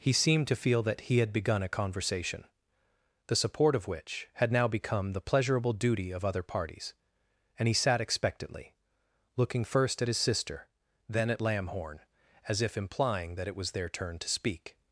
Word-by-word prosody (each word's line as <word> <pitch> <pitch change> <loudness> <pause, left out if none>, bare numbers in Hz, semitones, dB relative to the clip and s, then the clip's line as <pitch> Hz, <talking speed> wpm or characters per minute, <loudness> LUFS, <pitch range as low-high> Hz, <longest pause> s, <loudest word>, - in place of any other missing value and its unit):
He 135 - +3
seemed 155 +2 +5
to 130 - +2
feel 120 -1 +3
that 110 -2 -2
he 125 -2 +3
had 115 -3 +2
begun 110 -1 +1
a 95 - -4
conversation 95 -3 -3 0.8
the - - 0
support 150 -2 +4
of 110 -8 -3
which - - -7
had 120 -1 +1
now 120 0 +5
become 105 -3 -2
the 95 - -7
pleasurable 130 -3 +3
duty 105 -3 0
of 90 +2 -6
other 95 -2 -1
parties; 90 - -6 0.6
and 115 - +2
he 115 - +4
sat 120 +3 +5
expectantly, 115 - -3 0.6
looking 125 -1 +1
first 130 +5 +1
at 120 - +1
his 120 -2 +1
sister, - - 0 0.4
then 115 0 0
at 115 -1 -1
Lamhorn, 95 -8 -3 0.5
as 110 0 0
if 115 -1 -1
implying 95 -3 -2
that 90 +2 -6
it 100 - -7
was 95 -2 -3
their 90 -3 -4
turn 85 -3 -7
to - - -7
speak. - - -2
110 Hz, 180 wpm, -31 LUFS, 95-120 Hz, 0.8 s, seemed